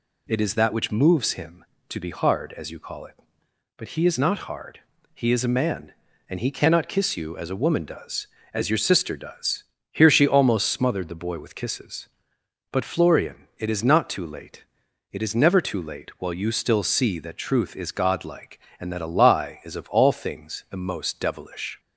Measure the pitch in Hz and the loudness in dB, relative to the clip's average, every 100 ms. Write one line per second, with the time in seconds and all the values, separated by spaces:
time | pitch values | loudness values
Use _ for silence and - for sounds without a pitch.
0 | _ _ - 107 104 - 110 110 - 110 | _ _ -6 -2 0 2 2 2 -2 4
1 | 151 165 - - 82 87 _ _ _ 104 | 4 4 0 -6 -10 -16 _ _ _ -8
2 | 87 85 156 87 76 - 78 82 - 73 | -6 0 2 2 -4 -12 -12 -12 -12 -12
3 | 73 _ _ _ _ _ _ _ 113 - | -12 _ _ _ _ _ _ _ -8 2
4 | 175 165 143 196 - 71 - - _ _ | 2 4 0 0 -6 -10 -10 -18 _ _
5 | _ - 117 120 123 123 160 78 76 _ | _ -4 0 2 2 0 0 -2 -10 _
6 | _ _ _ 90 120 - 151 165 - 196 | _ _ _ -4 -4 2 4 4 2 -4
7 | 196 - 78 87 85 95 147 123 76 80 | -2 -4 -8 -6 -6 -2 0 0 -4 -12
8 | - - - _ _ 113 113 107 - - | -10 -12 -12 _ _ -6 -2 -2 2 2
9 | - 76 73 - - - _ _ _ - | 0 -8 -10 -8 -8 -8 _ _ _ 4
10 | 156 147 143 139 131 110 - - 127 101 | 6 6 4 6 4 2 -2 -2 -2 -2
11 | 85 85 87 82 - - 117 - 92 - | -6 -6 -6 -6 -8 -10 -8 -8 -12 -16
12 | - _ _ _ _ _ _ 135 - - | -16 _ _ _ _ _ _ -4 -4 2
13 | 175 151 78 - _ _ 110 104 117 156 | 4 4 2 -8 _ _ -4 0 4 4
14 | - - 82 73 - - _ _ _ _ | 2 -8 -8 -10 -14 -20 _ _ _ _
15 | _ 98 107 117 156 185 - 98 78 73 | _ -6 -2 4 6 4 0 -6 -6 -10
16 | 73 - 90 87 107 113 - 107 95 - | -14 -8 -6 -2 -2 -2 2 2 2 0
17 | 120 87 80 - - 131 92 - 87 - | 0 -2 -8 -10 0 0 0 -6 -8 -2
18 | 92 92 - 71 - - _ _ 90 87 | 0 0 -4 -12 -16 -20 _ _ -8 -6
19 | 82 90 - 82 73 78 82 85 - 101 | -4 4 6 6 -2 -10 -10 -10 0 4
20 | 135 - 92 73 78 - _ 95 92 87 | 4 2 -6 -8 -12 -16 _ -6 -6 -4
21 | - - 87 76 76 - - - _ | -6 -4 -4 -4 -16 -12 -12 -12 _